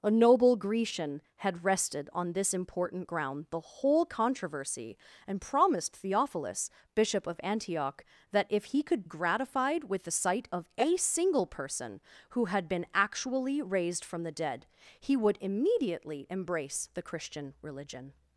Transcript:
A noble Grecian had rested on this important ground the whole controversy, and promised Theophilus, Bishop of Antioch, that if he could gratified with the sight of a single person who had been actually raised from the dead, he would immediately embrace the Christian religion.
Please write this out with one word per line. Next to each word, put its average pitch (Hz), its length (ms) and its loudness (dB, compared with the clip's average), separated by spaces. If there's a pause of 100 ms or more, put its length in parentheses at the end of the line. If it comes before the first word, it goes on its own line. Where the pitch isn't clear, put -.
A 208 60 2
noble 233 460 8
Grecian 196 640 -2 (160)
had 175 260 -2
rested 190 480 0
on 175 220 -2
this 196 220 0
important 180 500 -4
ground 147 460 -4
the 165 80 -4
whole 294 440 2
controversy, 147 920 -2 (300)
and 202 120 -4
promised - 560 2
Theophilus, 196 760 -2 (240)
Bishop 214 320 2
of 170 160 -6
Antioch, 170 600 -2 (280)
that 202 180 4
if 208 160 0
he 285 160 2
could 294 240 -2
gratified 226 800 0
with 190 200 -2
the 165 80 -8
sight 196 400 0
of 175 280 -6
a 320 180 4
single 330 480 2
person 120 560 -8 (300)
who 240 140 0
had 185 220 -2
been 170 280 -2
actually 262 640 0
raised 180 440 -2
from 170 180 -8
the 165 80 -6
dead, 143 340 -6 (340)
he - 160 0
would 214 240 2
immediately 196 880 -2
embrace 175 680 -4
the 170 80 -6
Christian 147 580 -10
religion. 139 520 -14 (240)